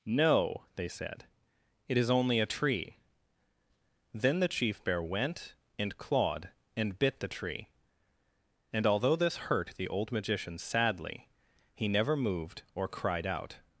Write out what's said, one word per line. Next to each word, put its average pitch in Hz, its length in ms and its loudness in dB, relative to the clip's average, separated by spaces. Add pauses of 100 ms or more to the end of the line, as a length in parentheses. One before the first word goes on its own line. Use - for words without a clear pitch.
"No," 123 600 4 (100)
they 90 120 -4
said, - 380 -10 (640)
"it 123 100 2
is 120 120 2
only 127 300 4
a 110 60 4
tree." 120 520 -2 (1160)
Then 131 260 4
the 185 80 4
chief - 360 -2
bear 87 180 0
went 101 540 -4 (220)
and 101 200 -4
clawed 87 520 0 (260)
and 107 240 -2
bit 95 200 2
the 98 80 -4
tree, - 420 -8 (1040)
and 110 120 0
although 110 300 4
this 170 220 0
hurt - 400 -2
the 92 100 -4
old 104 240 -2
magician 101 460 -4
sadly 101 720 -2 (440)
he 110 140 -2
never 110 280 2
moved 95 480 -2 (120)
or 95 120 -2
cried 87 380 -2
out. - 340 -6 (220)